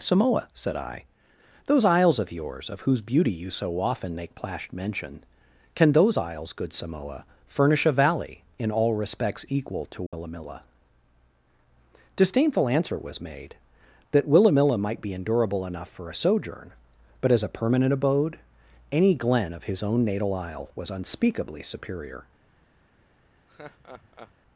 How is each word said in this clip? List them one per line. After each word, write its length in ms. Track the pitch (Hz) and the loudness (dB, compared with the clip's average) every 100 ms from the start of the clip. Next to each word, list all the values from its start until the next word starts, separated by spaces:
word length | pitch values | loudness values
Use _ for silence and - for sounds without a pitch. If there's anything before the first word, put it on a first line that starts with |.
Samoa," 480 | - 180 247 69 - | 2 4 4 0 -2
said 200 | - - | -6 -4
I," 300 | 73 64 58 - _ _ _ _ _ | -4 -8 -12 -16 _ _ _ _ _
those 200 | - 294 | 0 4
isles 320 | 214 175 180 147 | 4 6 4 4
of 140 | 90 | -2
yours, 380 | 85 73 65 - | -6 -8 -10 -10
of 120 | 101 | -4
whose 200 | - 127 | 0 0
beauty 300 | 104 135 147 | 2 2 2
you 180 | 85 90 | -2 -2
so 300 | - 95 87 | -2 0 -2
often 360 | 107 123 92 | -2 -2 -6
make 200 | 85 85 | -8 -10
plashed 380 | - 98 90 - | -10 -8 -8 -10
mention, 500 | 90 98 107 69 71 - _ _ _ _ | -8 -6 -6 -10 -14 -20 _ _ _ _
can 160 | - 160 | 4 4
those 260 | 147 214 185 | 6 4 2
isles, 360 | 85 78 80 | -2 -8 -10
good 200 | - 87 | -8 -4
Samoa, 520 | - 82 78 71 67 - _ | -4 -4 -8 -10 -12 -16 _
furnish 400 | _ - 143 151 | _ 2 4 4
a 60 | 165 | 2
valley 520 | 131 147 160 78 - _ - | 4 2 2 -8 -12 _ -6
in 120 | 110 | -2
all 220 | 107 113 | 2 0
respects 520 | 107 104 - 110 - - | 0 -4 -2 -4 -4 -4
equal 380 | 139 - 90 73 | -4 -4 -8 -8
to 160 | - | -10
Willamilla?" 580 | 90 82 82 82 76 69 _ _ _ _ _ _ _ _ _ _ _ _ _ _ _ | -10 -8 -10 -10 -12 -14 _ _ _ _ _ _ _ _ _ _ _ _ _ _ _
Disdainful 520 | - 285 247 311 - 127 | 2 2 4 2 2 2
answer 300 | 156 165 92 | 2 0 -6
was 240 | 71 - | -6 -10
made, 340 | 82 69 67 - _ _ _ _ _ | -10 -12 -16 -20 _ _ _ _ _
that 160 | 143 151 | 0 6
Willamilla 500 | 156 220 139 143 110 | 6 8 6 4 2
might 220 | 104 - | -2 -4
be 140 | 104 | -6
endurable 520 | 92 92 117 110 98 | -6 -2 0 0 -2
enough 220 | 92 87 82 | -4 -8 -10
for 220 | - 85 | -12 -8
a 60 | |
sojourn, 580 | - 185 214 - 65 - - _ _ - - | 0 2 2 -2 -12 -18 -20 _ _ -20 -2
but 100 | 123 | 2
as 120 | 120 | 4
a 60 | 107 | 2
permanent 440 | - 113 127 131 | -2 0 2 2
abode, 460 | 139 135 139 156 - _ _ _ - _ | 2 2 2 -2 -6 _ _ _ -20 _
any 220 | 151 196 | 2 4
glen 400 | 156 117 127 87 | 4 2 2 0
of 100 | 85 | -6
his 180 | - 95 | -4 -2
own 220 | 104 120 | 0 2
natal 300 | 113 98 101 | 2 0 -2
isle 360 | 95 85 76 71 | -2 -6 -10 -12
was 160 | - 87 | -10 -8
unspeakably 720 | 95 92 - 233 - 87 76 | -4 -4 0 0 0 -8 -8
superior. 640 | - - - 92 71 64 - _ _ _ _ _ _ _ _ _ _ _ _ - 147 _ - 127 _ - 113 _ _ | -6 -6 -6 -10 -10 -14 -18 _ _ _ _ _ _ _ _ _ _ _ _ -20 -20 _ -20 -20 _ -20 -20 _ _